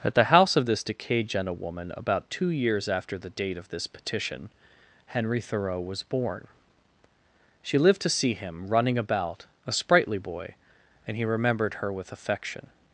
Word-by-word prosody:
At - - -1
the - - +8
house 175 +3 +8
of 150 -5 +4
this 110 -3 0
decayed 110 +1 -2
gentlewoman, 85 -4 -5
about - - -1
two 180 -1 -1
years 115 -10 0
after 95 0 -3
the 90 0 -12
date 95 0 -4
of 85 - -14
this 85 - -4
petition, - - -6 0.6
Henry 120 0 -1
Thoreau 95 -4 -3
was 95 +2 -6
born. 120 -8 -4 1.1
She 140 - +1
lived 190 +6 +6
to 180 - +1
see 130 -6 +3
him 90 -3 -10
running 120 +2 +3
about, 115 - -2 0.2
a - - -3
sprightly - - +5
boy, - - -9 0.5
and 110 0 -6
he 115 - -1
remembered 115 -1 +1
her 100 -1 -4
with 95 -1 -8
affection. - - -5
110 Hz, 165 wpm, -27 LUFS, 95-120 Hz, 1.1 s, the